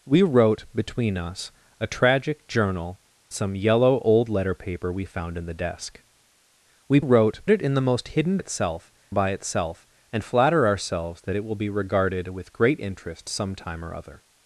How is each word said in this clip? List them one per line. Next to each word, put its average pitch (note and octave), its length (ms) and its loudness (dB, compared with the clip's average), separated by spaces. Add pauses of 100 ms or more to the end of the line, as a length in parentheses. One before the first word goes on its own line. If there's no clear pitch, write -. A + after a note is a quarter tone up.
We D#3 180 6
wrote, A#2+ 500 4
between A2+ 420 -2
us, F2 360 -8 (280)
a A2+ 60 -2
tragic C3 640 0
"journal" F#2 520 -2 (300)
some G2 260 -4
yellow A#2 440 4
old A2+ 280 4
letter F#2+ 260 -2
paper F2+ 380 -6
we F#2+ 140 -4
found E2+ 320 -8
in E2+ 80 -8
the E2+ 80 -10
desk. - 500 -10 (880)
We C#3 100 6
wrote A#2 500 4
it G#3+ 100 4
in C#3 140 0
the C3+ 80 2
most B2+ 260 0
hidden F3 300 0
itself F2 560 -6 (160)
by G2 220 0
itself, F2+ 560 -6 (240)
and A2+ 120 -4
flatter C3+ 440 4
ourselves E2+ 560 -4
that F#2 120 -4
it G#2 80 -4
will A2 120 -6
be G#2 160 -4
regarded F#2+ 560 0
with F#2 260 -12
great B2+ 280 2
interest F2+ 500 -12
some G2 260 -6
time E2 260 -12
or E2 120 -10
other. E2 300 -16 (220)